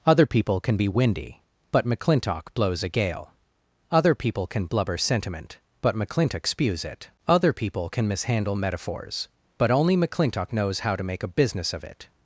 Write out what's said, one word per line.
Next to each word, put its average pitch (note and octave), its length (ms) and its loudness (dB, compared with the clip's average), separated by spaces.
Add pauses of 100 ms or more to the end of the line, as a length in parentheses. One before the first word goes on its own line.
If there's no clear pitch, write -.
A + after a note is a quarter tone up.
Other D#3 200 8
people G#2 340 0
can G#2+ 180 0
be G2+ 100 2
windy, G2 560 0 (280)
but C3 140 4
McClintock A2+ 680 0
blows F#2 280 0
a F#2+ 60 -4
gale; F#2+ 440 -4 (580)
other D#3+ 240 4
people G2+ 320 -4
can G2 180 -4
blubber F#2 320 -2
sentiment, F2+ 640 -4 (220)
but G#2+ 140 0
McClintock A2 520 -2
spews G2+ 360 -2
it; - 260 -12 (180)
other E3+ 260 4
people F#2 340 -4
can A2 200 -2
mishandle G2+ 480 -2
metaphors, - 720 -6 (320)
but A#2 100 4
only D#3 260 4
McClintock D#3 560 0
knows G2+ 280 0
how G#2 160 0
to F#2+ 80 -6
make F#2 180 -6
a - 60 -4
business G2+ 440 0
of - 120 -8
it. - 240 -18 (180)